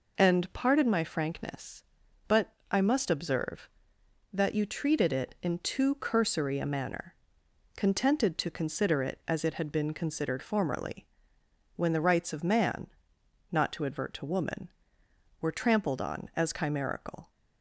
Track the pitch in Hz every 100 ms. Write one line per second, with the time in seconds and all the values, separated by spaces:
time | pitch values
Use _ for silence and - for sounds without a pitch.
0 | _ - 190 180 175 - 247 294 254 185
1 | 165 - 156 170 - - - - _ _
2 | _ _ _ 214 - _ _ 196 196 262
3 | - 147 165 131 - - - _ _ _
4 | _ _ _ 190 196 208 208 - 285 311
5 | 165 131 - - 175 175 - - 269 277
6 | - 226 220 - 139 139 139 143 127 -
7 | 175 _ _ _ _ _ _ - 196 196
8 | 262 302 196 160 - - 160 - 202 147
9 | 131 - - 160 160 - 151 156 151 156
10 | 160 - 143 131 - 214 165 - 50 -
11 | _ _ _ _ _ _ _ - 170 160
12 | 170 175 - 160 170 226 165 - - _
13 | _ _ _ _ _ 160 143 - 143 135
14 | 131 - 143 185 - - - _ _ _
15 | _ _ _ _ 160 - 240 220 175 131
16 | 76 73 - - 165 - 151 147 135 -
17 | - - - _ _ _